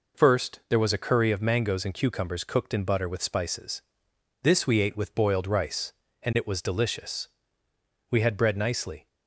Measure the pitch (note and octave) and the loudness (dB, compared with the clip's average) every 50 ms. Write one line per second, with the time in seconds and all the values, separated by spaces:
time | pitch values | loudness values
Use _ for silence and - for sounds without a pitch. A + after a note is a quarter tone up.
0 | _ _ _ - D#3 C3+ B2 B2 - - - - _ _ B2 A2+ A2 G#2 G2+ G2 | _ _ _ 4 6 6 6 4 0 -6 -10 -16 _ _ 2 2 2 2 0 -2
1 | - - B2+ A#2+ A2+ A2 G#2 F#2+ A2 A2+ A#2 A#2+ A#2 G#2 F#2+ F#2 - G2 F#2 - | 0 2 2 4 4 2 2 2 0 0 0 2 0 0 -2 -2 -2 -6 -4 0
2 | - B2+ - - F#2+ E2+ F2 F2 - - - B2+ - _ - G#2 F#2+ G2+ G2 F#2+ | -2 -2 0 -2 -4 -4 -4 -8 -8 -2 -2 -2 0 _ -4 -2 0 0 0 -2
3 | F#2+ F2 F#2 F#2 - - - G2 F2 E2 - - F#2+ - - - _ _ _ _ | -2 -4 -4 -6 -6 -4 -4 -4 -4 -4 -8 -10 -10 -12 -12 -12 _ _ _ _
4 | _ _ _ _ _ _ _ _ - C#3+ F#3 - - - A#2 G#2+ G2+ G#2 - G#2 | _ _ _ _ _ _ _ _ 2 2 2 2 2 2 2 2 2 0 0 -4
5 | G2+ - _ - A2 G#2 G2 F#2+ F2+ G2 G#2 G2 E2 - - - - - _ _ | -6 -4 _ 0 2 2 2 0 0 0 -2 -2 -2 -2 -6 -8 -8 -10 _ _
6 | _ _ _ _ - A#2+ A2+ A#2 - G#2+ G2 F2 - G#2 F2+ F#2+ A#2 G#2+ - - | _ _ _ _ -6 -2 -2 -2 -2 -2 -6 -4 -4 -4 -2 0 -2 -2 -2 -8
7 | - - - - - _ _ _ _ _ _ _ _ _ _ _ _ _ _ _ | -10 -10 -10 -12 -12 _ _ _ _ _ _ _ _ _ _ _ _ _ _ _
8 | _ _ B2 A2+ A2 A#2 G#2+ F#2+ A#2 A2 G2 G2+ G#2 A#2 B2 - - G2 D#2 - | _ _ 0 2 2 0 0 2 0 0 2 0 -2 -2 -2 -4 -6 -8 -10 -12
9 | _ _ _ _ _ | _ _ _ _ _